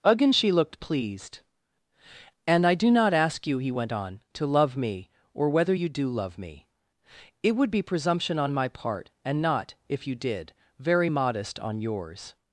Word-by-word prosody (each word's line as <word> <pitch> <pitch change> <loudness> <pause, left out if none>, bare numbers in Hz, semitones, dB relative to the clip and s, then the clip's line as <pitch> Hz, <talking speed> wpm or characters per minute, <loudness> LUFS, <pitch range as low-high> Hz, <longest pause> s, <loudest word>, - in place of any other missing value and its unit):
Again 245 +6 +6
she 215 -6 +5
looked 160 -3 +1
pleased. 105 - -6 1.1
"And 170 +1 +5
I 175 0 +6
do 225 +6 +4
not 225 -5 +6
ask 160 0 +2
you," 140 -3 0
he 130 0 -3
went 120 -2 -4
on, 100 -2 -6
"to 150 - -3
love 145 -2 +3
me, 105 -7 -5 0.2
or 145 +1 +1
whether 170 +5 +3
you 175 -2 0
do 140 -3 -3
love 105 -7 -5
me. 80 -7 -14 0.8
It 215 - +4
would 270 +1 +2
be 210 -2 +1
presumption 175 -2 -1
on 140 -1 0
my 130 -2 0
part, - - -7
and 140 +3 -1
not, 160 -1 -1
if 140 +1 -5
you 135 - -3
did, 125 0 -6 0.3
very 175 +5 +3
modest 125 -9 -2
on 110 0 -6
yours. 100 -7 -7
145 Hz, 180 wpm, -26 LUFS, 115-175 Hz, 1.1 s, Again